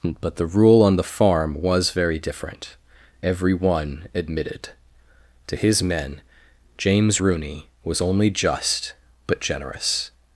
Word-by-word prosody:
But - - -6
the 85 - -1
rule 110 +6 +7
on 100 -3 +6
the 90 - 0
farm 80 -7 +1
was 90 0 +1
very 85 -3 -1
different, 80 - -10 0.5
every 90 +1 0
one 85 -3 -2
admitted; 80 -3 -6 0.8
to - - -6
his 105 -1 +3
men 75 -5 -4 0.6
James 100 0 +3
Rooney 80 -5 -2 0.2
was 85 +2 -3
only 95 +4 +2
just 100 - -1 0.3
but - - -2
generous. - - -3
90 Hz, 125 wpm, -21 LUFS, 80-95 Hz, 0.8 s, rule